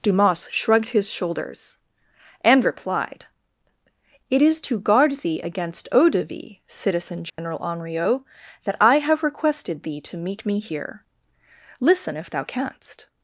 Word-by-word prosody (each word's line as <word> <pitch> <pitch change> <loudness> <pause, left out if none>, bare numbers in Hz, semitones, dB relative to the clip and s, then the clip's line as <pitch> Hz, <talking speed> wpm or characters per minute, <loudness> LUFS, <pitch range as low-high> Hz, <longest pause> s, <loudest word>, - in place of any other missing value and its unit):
Dumas 200 -5 +3
shrugged 225 0 +2
his 210 -4 +3
shoulders, 170 -2 -4 0.7
and 265 -1 +7
replied, - - -3 1.1
"It 265 +1 +3
is 315 +1 +6
to 240 -8 -3
guard 270 +8 +4
thee 165 -10 -3
against 170 0 -4
eau 295 +8 +6
de - - 0
vie, 320 - -14
Citizen 175 -2 0
General 165 0 -8
Henriot, 170 +8 -3 0.4
that 195 -2 -4
I 230 +6 +8
have 310 +1 +1
requested 300 - 0
thee 150 -1 -7
to 175 - -10
meet 195 +5 -7
me 205 -1 -1
here. 160 -9 -8 0.8
Listen 365 +7 +3
if - - -10
thou - - -4
canst!" 260 0 -3
210 Hz, 140 wpm, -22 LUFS, 170-270 Hz, 1.1 s, I